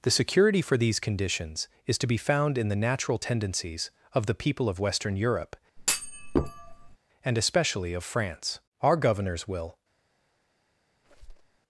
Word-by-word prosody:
The - - +2
security 195 -1 +5
for 135 - +2
these 115 -4 +2
conditions 90 -6 -2 0.2
is - - +1
to - - 0
be 120 -2 +2
found 145 +3 +2
in 115 -3 0
the 100 - -1
natural 115 +2 0
tendencies 95 -8 -3 0.2
of 105 - +1
the - - +1
people 135 -5 -1
of 95 -1 -4
Western 100 0 0
Europe, 120 +4 -1 1.7
and 125 -3 0
especially 105 - +2
of 90 0 -5
France. - - -3 0.2
Our 170 - +6
governors 100 - 0
will 85 -4 -7
110 Hz, 135 wpm, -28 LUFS, 95-130 Hz, 1.7 s, Our